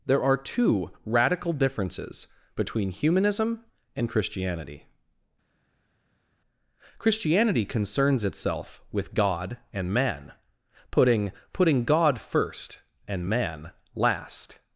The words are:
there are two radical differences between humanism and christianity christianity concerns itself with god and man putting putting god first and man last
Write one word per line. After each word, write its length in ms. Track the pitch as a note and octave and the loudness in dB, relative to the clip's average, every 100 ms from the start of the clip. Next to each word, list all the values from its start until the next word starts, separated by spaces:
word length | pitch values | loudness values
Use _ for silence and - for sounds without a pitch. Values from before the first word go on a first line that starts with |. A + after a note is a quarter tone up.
there 180 | - C3 | 2 2
are 140 | B2+ C3+ | 4 0
two 540 | - - A#3 G#2 E2+ - | 0 2 2 2 -2 -8
radical 480 | - A#2 B2+ F3 F3 | 0 2 2 0 -2
differences 720 | D3 C3+ - F#2+ - D#2+ - - _ _ | 0 0 0 -4 -4 -8 -12 -14 _ _
between 340 | - G#2 A2+ G2 | -4 -2 0 -2
humanism 760 | - D3+ F#3 G3+ G3+ A3 A#3 _ _ _ | 0 2 4 2 0 -2 -2 _ _ _
and 140 | - A#2+ | -4 0
christianity 760 | A2+ F#2+ F#2+ F#2 E2+ C#2+ D2 _ _ _ _ _ _ _ _ _ _ _ _ _ _ _ _ _ _ _ _ - - | 0 -2 -4 -4 -4 -8 -14 _ _ _ _ _ _ _ _ _ _ _ _ _ _ _ _ _ _ _ _ -20 -2
christianity 680 | A3 G#3 D#3 F3 A#3 D3 | 0 0 0 2 4 2
concerns 600 | G2+ A#2 G2+ - C#3 C3 | 0 -2 0 2 2 2
itself 580 | G#2 - - D#2+ - - - | 0 -2 -2 -4 -8 -18 -6
with 240 | G#2 - | -4 -2
god 440 | - G2+ E2+ F#2 A#2+ _ | 0 0 0 -4 -10 _
and 200 | G2+ F2+ | -6 -2
man 380 | A2 C3+ D2 C#2+ - _ _ _ _ _ | 0 0 -4 -12 -20 _ _ _ _ _
putting 400 | - B2+ A2+ G2+ - _ | 4 6 4 0 -6 _
putting 320 | - F3 C#3 | 0 2 2
god 360 | A#2+ D#3 D#3+ B2 | 2 2 2 0
first 640 | - D#3 D#2+ - - - _ _ - | -2 -2 -2 -6 -10 -14 _ _ -6
and 220 | F#2+ F2 | -4 0
man 440 | A2+ F#2+ D#2 D2+ _ _ - | 0 -2 -6 -14 _ _ 0
last 680 | A#2 F2+ - - - - _ | 0 0 -6 -14 -14 -18 _